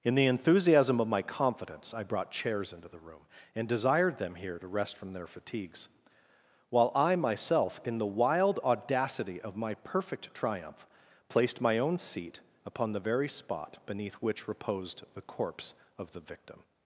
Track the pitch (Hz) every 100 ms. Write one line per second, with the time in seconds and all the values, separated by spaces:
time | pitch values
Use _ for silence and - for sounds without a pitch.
0 | 120 131 135 123 - 190 175 151 131 120
1 | 113 104 - - 131 110 92 78 - 113
2 | 95 104 90 - 123 104 95 87 85 85
3 | 82 76 76 - - 110 113 117 127 156
4 | 180 139 90 90 95 85 92 101 101 -
5 | 95 92 85 - - 117 90 - - _
6 | _ _ _ _ _ _ _ 120 117 139
7 | 160 180 135 104 - 165 95 - 123 117
8 | 104 101 123 165 196 190 131 113 - 131
9 | 131 - 95 87 110 98 110 107 - 190
10 | 196 - - - 120 98 78 - - _
11 | _ _ _ 120 120 - 120 110 143 175
12 | - 101 85 - _ _ - - 113 104
13 | 98 123 143 - - 85 76 - - 104
14 | 101 - 113 104 - 104 - 98 92 -
15 | - - - - 95 - - - _ -
16 | 90 87 78 82 - - _ _